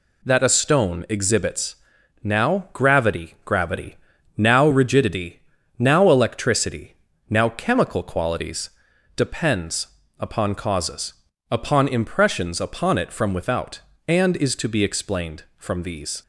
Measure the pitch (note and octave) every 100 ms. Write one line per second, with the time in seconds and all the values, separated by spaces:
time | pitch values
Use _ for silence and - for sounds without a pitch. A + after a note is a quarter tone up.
0 | _ _ C3 B2+ B2+ - - D3 G2 F2
1 | - G#2+ G2 A2 F2 - - - _ _
2 | _ _ G#2 G#2 B2 G3 F3+ - C3+ C#3
3 | A2+ F2 D#2+ _ - G2 E2+ F2+ - -
4 | _ _ _ - G#2+ B2+ D3+ C3+ B2 C3+
5 | A#2 F2+ E2+ _ _ _ _ - B2 D#3+
6 | G3 C3 A2+ - C3 - F#2+ F2+ - _
7 | _ _ _ G#2+ A#2 - - B3+ F3 F2+
8 | - F#2 E2 E2 D#2+ E2 - _ _ _
9 | _ - A#2+ - E3 G2+ E2 - - _
10 | _ _ G#2+ - G#2 G2 A2+ F#2+ E2 C#2
11 | - _ _ _ _ A#2 - C#3+ C3+ A#2+
12 | A2 - G3+ - F2 E2+ F#2+ - F3+ B2
13 | E2+ - G#2+ F#2 - A#2+ C2 - _ _
14 | - F3 F#3 E3+ C#3 - A#2+ A2 G2+ -
15 | - F#2 E2 D#2 - _ - F2+ F2 D#2+
16 | D2 -